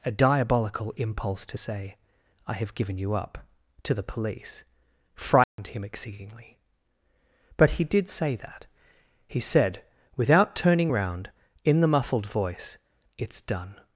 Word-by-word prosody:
A 125 - -3
diabolical 120 -3 +2
impulse 110 -5 -5
to - - -8
say, 100 -2 -5 0.5
"I - - -4
have 110 -2 -6
given 95 -1 -4
you 100 +2 -3
up 100 - -6 0.4
to - - 0
the - - -5
police," 110 -3 -8 0.5
frightened 105 - +2
him 110 -4 -9
exceedingly. 105 +1 -11 1.0
But 155 - +7
he 170 - -1
did 200 +3 +1
say 150 - +1
that. - - -17 0.6
He - - -4
said, - - +5 0.3
without 155 - +5
turning 170 -4 +3
round, 95 -5 -3 0.3
in 155 +1 +5
the 165 - +5
muffled 130 -7 +1
voice 95 -4 -5 0.4
"It's - - -5
done." 95 +3 -7
110 Hz, 140 wpm, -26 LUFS, 100-145 Hz, 1.0 s, But